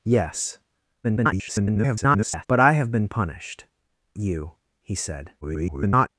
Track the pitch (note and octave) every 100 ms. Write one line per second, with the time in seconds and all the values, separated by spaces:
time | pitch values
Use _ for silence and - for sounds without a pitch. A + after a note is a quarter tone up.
0 | G#2+ A#2 D#2+ - - - _ _ _ _
1 | A#2 G#2+ A2 F#2+ - - G2+ G#2 A2 G#2+
2 | C#3 C#3+ A2 D#2+ - B2 C3+ D3+ A#2+ A#2
3 | G#2 A#2 F2 - - - - _ _ _
4 | _ - G2+ E2 D#2 _ _ _ - G2+
5 | - D2 D2 _ D2 D#2 F2 C#2+ G2+ B2
6 | B2+